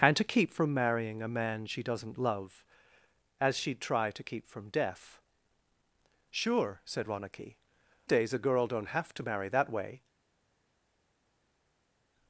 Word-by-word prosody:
"And 145 +2 +10
to - - +6
keep 215 -5 +4
from 155 -3 +2
marrying 115 -3 +1
a 110 - -4
man 110 -2 -2
she 120 - -4
doesn't 115 -2 -4
love, 105 -7 -2 0.8
as 135 -1 +4
she'd 135 -6 -2
try 110 -2 +1
to 105 - -11
keep 115 -3 -8
from 105 -2 -12
death?" - - -2 1.1
"Sure," 225 - +1
said - - -4
Ronicky. 100 -2 -8 0.5
"Days 115 +3 +3
a - - +2
girl 125 -2 +3
don't 115 -4 -3
have 165 +1 -2
to - - -7
marry 100 -4 -2
that - - +3
way." - - -5
115 Hz, 140 wpm, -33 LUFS, 110-135 Hz, 1.1 s, And